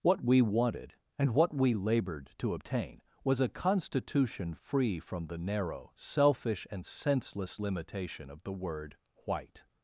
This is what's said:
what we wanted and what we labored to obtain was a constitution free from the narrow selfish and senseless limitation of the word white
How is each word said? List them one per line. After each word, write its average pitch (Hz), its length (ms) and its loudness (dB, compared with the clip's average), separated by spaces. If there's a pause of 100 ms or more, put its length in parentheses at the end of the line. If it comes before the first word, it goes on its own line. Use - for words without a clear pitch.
what 180 220 4
we 127 160 8
wanted 107 540 0 (240)
and 131 160 2
what 160 200 4
we 131 200 4
labored 95 640 -2
to 104 160 0
obtain 82 480 -6 (240)
was 131 160 2
a 123 80 2
constitution 135 1040 0
free 120 480 0
from 85 260 -6
the 85 100 -6
narrow 85 600 -4
selfish 139 720 2
and 92 180 -8
senseless - 720 -2
limitation 95 720 -4
of 78 140 -14
the 98 100 -4
word 80 440 -6 (260)
white 80 400 -6 (200)